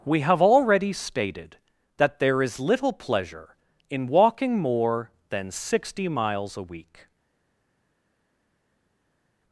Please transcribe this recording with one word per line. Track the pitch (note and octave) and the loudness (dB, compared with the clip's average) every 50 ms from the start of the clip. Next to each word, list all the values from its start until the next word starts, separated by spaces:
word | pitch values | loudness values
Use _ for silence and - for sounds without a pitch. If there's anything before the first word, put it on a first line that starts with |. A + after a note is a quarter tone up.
| _ | _
We | C#3 D#3+ D#3+ | 0 -2 0
have | C3+ D#3+ F3+ D3+ | 2 2 4 6
already | E3+ G3+ A#3 C#4 C#4 A3+ G3+ G3 G3+ G3+ F#3 | 6 6 6 6 6 4 2 2 2 -4 -6
stated | - - - - B2+ G#2+ G2 D#2+ - E2 E2 - _ _ _ _ _ _ _ _ | -8 -10 -6 -4 -4 -4 -4 -4 -10 -16 -18 -20 _ _ _ _ _ _ _ _
that | - D3 C#3+ - _ | 0 0 0 2 _
there | C#3 C3+ C3 C3 | 0 2 2 2
is | C3+ B2 A2 | 0 -2 -4
little | - C3 D#3+ A#3 B3+ C4 C4+ G#3+ | -6 0 0 0 0 0 -4 -4
pleasure | _ - - A#2 G2 F#2 F2 E2 D#2+ E2 - _ _ _ _ _ _ _ _ | _ -4 -2 -2 -2 -2 -6 -14 -18 -18 -20 _ _ _ _ _ _ _ _
in | C#3+ C3+ C3 | -6 -6 -4
walking | B2 C3+ F3 G#3 A3+ A3+ - C4+ B3+ A#3+ | 0 4 4 4 4 2 -2 -4 -2 -2
more | G#3+ D#3+ C3 A#2+ A#2 A#2 A#2 A#2 A#2 A#2 - _ _ _ | 0 0 0 0 0 0 0 -2 -4 -6 -10 _ _ _
than | _ - G2 F#2+ F#2+ | _ -8 -6 -6 -8
sixty | F2+ - - - A#3 A3 - - - - F#3+ | -10 -12 -4 -2 -2 -2 -2 -6 -10 -6 -6
miles | F3 D#3 B2 A2+ G#2+ G#2 G2+ G2+ G2+ - | -4 -2 -2 -2 -2 -2 -4 -6 -8 -10
a | G#2 F#2+ | -12 -12
week. | F2 F2 E2 - _ _ - - _ _ _ _ _ _ _ _ _ _ _ _ _ _ _ _ _ _ _ _ _ _ _ _ _ _ _ _ _ _ _ _ _ _ _ _ _ _ _ _ _ _ _ _ _ _ _ _ _ | -12 -14 -16 -16 _ _ -20 -20 _ _ _ _ _ _ _ _ _ _ _ _ _ _ _ _ _ _ _ _ _ _ _ _ _ _ _ _ _ _ _ _ _ _ _ _ _ _ _ _ _ _ _ _ _ _ _ _ _